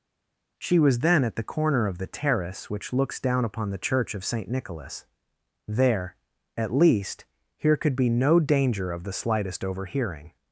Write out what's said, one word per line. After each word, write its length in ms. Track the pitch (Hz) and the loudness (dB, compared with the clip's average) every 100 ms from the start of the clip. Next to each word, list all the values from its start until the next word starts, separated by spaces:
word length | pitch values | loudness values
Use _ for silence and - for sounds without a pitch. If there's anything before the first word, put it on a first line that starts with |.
| _ _ _ _ _ _ | _ _ _ _ _ _
She 220 | - 175 | 2 4
was 200 | 147 120 | 6 4
then 240 | 156 170 | 2 2
at 120 | 120 - | 2 -2
the 80 | |
corner 420 | - - 156 135 107 | -6 -2 0 2 0
of 100 | 90 | -2
the 100 | 92 | -8
terrace 640 | - 147 117 87 92 - | -2 0 0 -2 -8 -6
which 240 | 104 - | -6 -2
looks 260 | 123 135 - | -2 -2 -2
down 260 | 127 127 | -2 0
upon 260 | 117 - 104 | -2 -2 -4
the 60 | 98 | -4
Church 380 | - 131 117 | -2 -2 -2
of 100 | 101 | -6
Saint 240 | - 113 - | -4 -6 -4
Nicholas; 560 | 127 110 82 71 - _ _ _ _ _ _ - | -6 -6 -10 -10 -14 _ _ _ _ _ _ -4
there, 480 | 107 131 104 90 _ _ _ _ - | 2 2 2 -2 _ _ _ _ -6
at 160 | 110 | -2
least, 520 | 127 170 107 98 - - _ _ _ | 4 4 4 -2 -12 -18 _ _ _
here 200 | 151 151 | 0 2
could 180 | 151 | 0
be 140 | 127 123 | 2 2
no 300 | 117 135 170 | 2 4 4
danger 520 | 147 143 131 98 92 | 4 2 2 0 -2
of 120 | 85 | -4
the 100 | 92 | -6
slightest 500 | - 117 110 95 - | -6 -2 -2 -2 -4
overhearing. 680 | 95 95 95 135 110 78 78 _ _ | -4 -4 -4 -2 -4 -6 -14 _ _